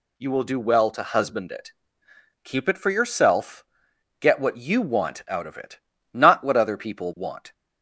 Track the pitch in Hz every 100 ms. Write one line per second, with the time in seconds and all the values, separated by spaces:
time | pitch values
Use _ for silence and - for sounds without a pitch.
0 | _ _ 135 131 127 131 110 117 110 -
1 | 104 113 101 104 90 - - _ _ _
2 | _ - _ _ - 131 135 185 202 196
3 | 233 - 120 92 - - _ _ _ _
4 | _ _ 151 131 131 120 123 233 185 113
5 | 80 - - 92 80 - - - _ _
6 | _ 120 151 - 135 127 110 101 110 98
7 | - - 90 - - _ _ _